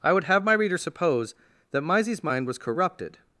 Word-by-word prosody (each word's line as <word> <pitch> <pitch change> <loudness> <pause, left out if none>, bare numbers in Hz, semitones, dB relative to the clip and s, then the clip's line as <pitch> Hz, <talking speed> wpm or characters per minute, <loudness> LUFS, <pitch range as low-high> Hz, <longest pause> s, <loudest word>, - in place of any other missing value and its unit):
I - - +5
would 195 0 +2
have 195 +1 +4
my 220 +1 +5
reader 210 -4 +2
suppose 135 -9 -2 0.4
that 140 - -1
Mysie's 215 +7 0
mind 130 0 -2
was 130 0 -5
corrupted. 180 +11 -3
180 Hz, 195 wpm, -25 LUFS, 130-200 Hz, 0.4 s, I